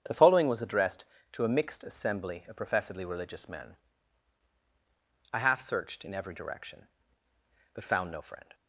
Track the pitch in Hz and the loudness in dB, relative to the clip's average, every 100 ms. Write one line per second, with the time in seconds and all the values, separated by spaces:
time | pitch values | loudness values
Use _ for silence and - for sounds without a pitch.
0 | - 107 165 185 147 113 110 104 95 - | -6 8 10 10 4 0 0 2 2 0
1 | - - _ - 113 131 156 - - - | -20 -20 _ -2 2 2 0 -10 -14 -4
2 | 113 101 92 87 - - 104 110 - 95 | -4 -2 -4 -8 -12 -10 -2 -2 -2 -8
3 | 90 87 90 85 - 80 60 - _ _ | -6 -6 -6 -10 -12 -12 -14 -20 _ _
4 | _ _ _ _ _ _ _ _ _ _ | _ _ _ _ _ _ _ _ _ _
5 | _ _ _ 117 131 127 - 101 - - | _ _ _ 2 2 2 0 -4 -4 -12
6 | - 98 98 82 76 - - - - _ | -8 -8 -8 -10 -10 -10 -12 -16 -20 _
7 | _ _ _ _ _ _ _ - - 95 | _ _ _ _ _ _ _ -18 -2 -2
8 | 90 80 - - - - | 0 -8 -12 -18 -20 -20